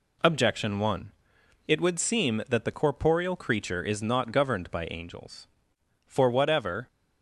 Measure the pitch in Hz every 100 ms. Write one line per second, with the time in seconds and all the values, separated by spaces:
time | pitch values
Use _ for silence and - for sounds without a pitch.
0 | _ _ 165 151 113 - 110 101 107 90
1 | 104 _ _ _ _ _ - 151 175 170
2 | - 233 147 110 - 117 - - 151 -
3 | 156 170 180 180 - 110 - 90 85 104
4 | 110 127 120 135 139 104 85 85 82 82
5 | 85 - - - - _ _ _ _ _
6 | _ - 131 120 143 156 98 92 127 _
7 | _ _